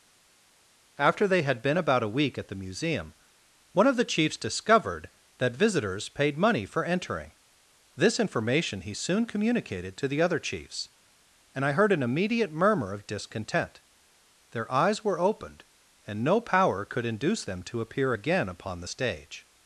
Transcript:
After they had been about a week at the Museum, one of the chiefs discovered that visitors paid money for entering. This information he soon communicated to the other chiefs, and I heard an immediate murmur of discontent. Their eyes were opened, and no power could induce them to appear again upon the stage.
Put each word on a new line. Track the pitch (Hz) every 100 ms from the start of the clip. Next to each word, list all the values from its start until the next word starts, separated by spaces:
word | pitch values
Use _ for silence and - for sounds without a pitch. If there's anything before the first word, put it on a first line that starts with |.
| _ _ _ _ _ _ _ _ _ -
After | 143 170 202
they | 185
had | 139 120
been | 135 165
about | 156 127
a | 110
week | 117 143 110
at | -
the | 95
Museum, | 92 95 165 131 80 - _ _ _ _ _
one | 170 254
of | 247
the | 233
chiefs | - 156 -
discovered | - - - 220 101 80 - _ _ -
that | 127 120
visitors | 220 180 104 95 -
paid | - 147 147
money | 208 170 98
for | 160
entering. | 160 180 - 82 76 _ _ _ _ _ _ -
This | 190 233
information | 208 127 110 131 - 98
he | 90
soon | 101 - 196
communicated | 233 208 220 240 - 92 92 -
to | 135
the | 143
other | 175 156
chiefs, | - 90 69 - - _ _ _ _ _ _
and | 135
I | 139
heard | 143 208
an | 180
immediate | 120 143 208 233 196
murmur | 156 196 196 98
of | 101 -
discontent. | 104 - 113 110 170 120 - _ _ _ _ _ _ _
Their | 117 110
eyes | 127 180 214
were | 214 170
opened, | 180 214 73 73 - _ _ _ -
and | 104
no | 127 214
power | 226 185 180 98
could | 101 131 117
induce | 110 151 220
them | - 90
to | - 117
appear | 113 - 135
again | 110 135 180 101
upon | 92 98 87
the |
stage. | 87 - 127 76 73 - _ _